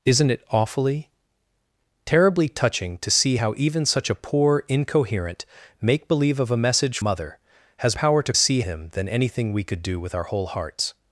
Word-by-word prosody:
Isn't 130 +1 +5
it 120 - -3
awfully, 135 +7 -1 0.9
terribly 175 -1 +4
touching 95 -9 -2
to 105 - -4
see 130 +2 +5
how 110 -3 0
even 155 +2 0
such 135 0 +2
a - - 0
poor, 145 0 +1
incoherent 130 - -1 0.4
make 130 +7 +1
believe 145 -3 +1
of 125 -2 -1
a 120 - +2
'message' 125 +2 +2
Mother 100 -5 -4 0.4
has 120 -2 +1
power 150 +2 +2
to - - -3
see 130 -2 +5
him 80 -7 -7
than 95 0 -4
anything 120 -1 -2
we 105 0 -2
could 95 -2 -7
do 90 -1 -5
with 90 +2 -10
our 90 -1 -3
whole 100 -3 -5
hearts? - - -4
125 Hz, 180 wpm, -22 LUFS, 105-145 Hz, 0.9 s, Isn't